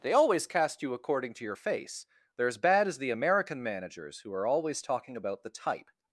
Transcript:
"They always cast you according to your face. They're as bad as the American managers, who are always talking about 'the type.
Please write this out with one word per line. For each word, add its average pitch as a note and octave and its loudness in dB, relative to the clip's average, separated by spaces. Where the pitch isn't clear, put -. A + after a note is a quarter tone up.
"They C3+ 0
always B3 6
cast D#3+ 0
you C3+ -2
according B2+ -2
to - -10
your G#2 -6
face. - -6
They're B2 2
as A#2 -2
bad F#3+ 4
as D3+ -4
the C3+ -2
American D#3 0
managers, F2+ -8
who G2+ -10
are F#2+ -2
always D3+ 0
talking B2 -4
about G2 -4
'the A2+ -12
type. - -6